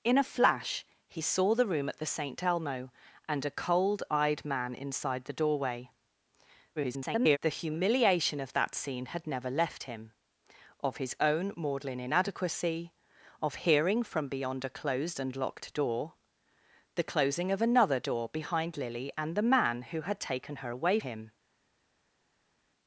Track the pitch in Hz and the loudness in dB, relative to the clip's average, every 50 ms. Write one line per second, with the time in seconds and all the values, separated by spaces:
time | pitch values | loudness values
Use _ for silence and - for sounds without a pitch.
0 | _ 226 247 277 269 - - - 196 165 139 120 - - - - - _ _ _ | _ 4 4 4 4 2 2 4 4 4 4 2 -4 -6 -6 -6 -8 _ _ _
1 | _ _ - 165 151 - - - 185 196 220 214 247 214 180 147 139 139 - - | _ _ -8 -4 -2 0 2 2 4 4 4 4 4 2 2 0 0 -2 -4 -4
2 | 156 - - - 147 139 123 - 180 180 175 170 165 147 131 127 127 131 _ - | -6 -6 -4 -4 -6 -6 -6 -2 0 0 0 2 0 -2 -4 -4 -6 -10 _ -20
3 | - - - - _ - 151 143 131 147 - - - - 175 180 185 202 208 196 | -20 -20 -20 -16 _ -4 -4 -2 -2 -4 -4 -4 0 2 4 4 4 2 0 -2
4 | - - 151 147 151 151 151 147 - 151 139 127 123 123 123 - 139 139 135 - | -2 0 2 2 4 2 2 0 -2 -4 -2 -2 -2 -4 -6 -6 -6 -6 -6 -4
5 | - 139 127 131 131 - - - 156 151 151 139 139 127 120 120 127 123 _ _ | -2 -2 -2 -2 -4 -8 -2 0 0 2 2 0 0 -2 -2 -4 -10 -14 _ _
6 | _ _ _ _ _ _ _ _ _ - - - _ _ _ 156 139 127 120 135 | _ _ _ _ _ _ _ _ _ -20 -20 -20 _ _ _ -2 -2 -2 -2 -2
7 | 131 165 151 - 247 160 143 143 - 160 - - - 160 156 160 180 202 240 269 | -4 -2 0 4 6 6 4 4 2 -2 -2 0 -4 -4 -2 0 2 2 4 4
8 | 240 202 185 175 - - - 143 135 - - 139 117 - - - - 143 131 123 | 6 4 4 4 2 -2 -2 -4 -6 -2 0 0 0 0 -4 -8 -6 -4 -4 -6
9 | 127 - - - _ 156 139 127 117 127 131 151 170 156 - - - - 120 107 | -6 -6 -6 -6 _ -4 -6 -4 -4 -2 0 0 0 0 -2 -12 -10 -10 -10 -10
10 | 113 113 _ _ _ _ _ _ _ _ - - - - _ _ - 135 - - | -12 -16 _ _ _ _ _ _ _ _ -20 -20 -20 -20 _ _ -4 -4 -2 -4
11 | 135 127 - - 147 151 151 165 185 196 - - 160 143 139 139 - 135 127 127 | -6 -6 0 2 2 2 2 2 -2 -4 -4 -4 -4 -2 -2 -2 -4 -6 -6 -6
12 | 127 123 147 175 185 202 - - 185 170 - - - 170 165 165 170 170 _ _ | -4 0 2 2 2 0 -2 -2 -2 -2 -2 -2 -2 -2 -2 -2 -6 -10 _ _
13 | _ _ _ - - - - _ - 147 - - - 175 156 147 156 180 214 240 | _ _ _ -20 -20 -20 -8 _ -4 -4 -4 0 4 6 6 6 6 4 2 0
14 | 233 - - 165 143 131 135 135 135 131 131 135 131 131 _ - - 147 131 131 | -2 -2 -2 -4 -2 -2 -4 -4 -4 -4 -4 -4 -4 -6 _ -4 -2 -2 0 0
15 | 147 175 - - 135 131 123 135 135 - - - - - _ 147 143 123 117 117 | -2 -2 -2 -4 -4 -4 -2 -2 -4 -4 -4 -8 -16 -6 _ 0 0 0 0 -2
16 | 143 165 - _ _ _ _ _ _ _ _ _ _ _ _ _ _ _ _ - | -4 -6 -10 _ _ _ _ _ _ _ _ _ _ _ _ _ _ _ _ -4
17 | 165 - - 165 139 143 135 175 180 185 196 185 226 233 240 247 220 156 139 127 | -4 0 2 4 4 4 2 0 0 0 2 2 2 4 6 6 6 6 4 0
18 | - 143 123 117 117 113 - 156 151 - 175 160 165 175 165 147 131 120 120 120 | 2 0 -2 -2 -2 -4 -6 -6 -4 -2 -2 0 -2 -2 -4 -4 -4 -4 -4 -6
19 | 131 139 - - 156 156 170 202 214 240 262 254 165 120 120 120 123 - - 160 | -6 -6 -6 -4 -4 -2 0 2 4 4 4 4 4 2 0 -2 -6 -4 -6 -4
20 | 151 180 208 - - - 135 127 - - 147 - - 123 120 127 151 175 202 220 | -2 -2 -4 -4 -2 -4 -4 -4 -4 -8 -10 -6 -6 -6 -4 0 2 2 2 2
21 | 139 131 113 110 110 110 _ _ _ _ _ _ _ _ _ _ _ _ _ _ | 0 -4 -8 -8 -10 -12 _ _ _ _ _ _ _ _ _ _ _ _ _ _
22 | _ _ _ _ _ _ _ _ _ _ _ _ _ _ _ _ _ | _ _ _ _ _ _ _ _ _ _ _ _ _ _ _ _ _